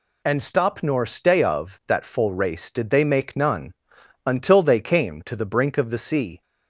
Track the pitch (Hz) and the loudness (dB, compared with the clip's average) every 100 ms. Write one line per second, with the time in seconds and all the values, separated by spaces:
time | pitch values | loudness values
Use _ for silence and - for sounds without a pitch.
0 | _ _ 151 147 - 185 185 - 156 131 | _ _ -4 -2 0 0 0 -2 -2 -2
1 | 113 - 175 180 101 76 90 - - 101 | -2 0 2 4 2 0 -4 -16 -2 -2
2 | - - 107 92 95 80 - - 110 139 | -2 -2 -2 0 -2 -4 -8 -6 0 2
3 | 151 139 - - 147 92 67 - _ _ | 2 0 -2 -4 -2 -2 -8 -18 _ _
4 | - _ - 127 - 196 151 117 - 175 | -20 _ -4 -2 6 6 6 2 2 0
5 | 107 76 - 107 104 110 139 143 117 117 | 0 -8 -12 -8 -2 0 0 -2 -4 -6
6 | - 156 104 80 _ _ | -4 -4 -4 -10 _ _